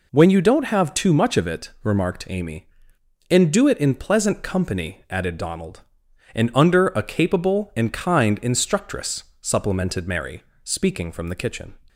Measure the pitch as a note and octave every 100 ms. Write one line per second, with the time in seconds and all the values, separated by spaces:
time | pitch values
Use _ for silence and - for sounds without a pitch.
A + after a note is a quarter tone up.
0 | _ C3 F3 G3 F3+ D4 C4 G#3 E3+ -
1 | G3 D3+ A#3+ - E2+ D#2+ - - A2 G2+
2 | F2+ - - F#2 E2+ D#2 _ _ - _
3 | _ _ _ F3+ F3 F3+ C#4+ - D3 B2
4 | - G#3+ G#3 - - F#3 F3+ F#2+ D#2+ -
5 | _ F#2+ F2+ E2 E2+ E2 E2 - _ _
6 | _ _ _ A2 A#2 C3 E3+ F3+ F#3+ G#2+
7 | - - E3 F#3+ F#3 G3+ G#3 - A2+ -
8 | - E3+ A2 G#2 B2 B2 - G3 - -
9 | - - - _ - A2+ G#2+ F#2 F#2 F#2+
10 | F2+ F2 C2 D#2+ _ _ - - F#3+ F3+
11 | E2+ - E2+ F2+ B2 - - - _